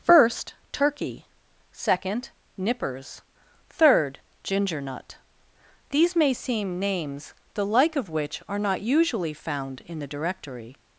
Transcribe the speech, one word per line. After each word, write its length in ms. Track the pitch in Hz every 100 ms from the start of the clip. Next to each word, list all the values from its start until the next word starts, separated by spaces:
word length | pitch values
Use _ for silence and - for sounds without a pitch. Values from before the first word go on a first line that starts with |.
First, 520 | - 339 233 - - - _
Turkey; 560 | - 285 285 147 120 - _ _ _ _
second, 600 | - - 180 185 220 - _ _ -
Nippers; 640 | 190 247 151 131 135 - _ _ _ _ _
third, 480 | - 320 196 143 139 _ _
Ginger 400 | - 196 196 156
Nut. 360 | 139 131 - - _ _ _ _ _ _ _
These 240 | 285 339
may 180 | 339 294
seem 460 | 254 - 226 196 180
names, 560 | 202 185 147 139 - - _
the 120 | - 202
like 320 | 220 320 302
of 100 | 190
which 340 | 156 147 - -
are 120 | 202
not 200 | 208 185
usually 540 | 214 294 330 214 165
found 480 | 147 - 143 135 131
in 180 | - 165
the 80 | 139
Directory. 680 | 147 165 185 - 123 113 131 _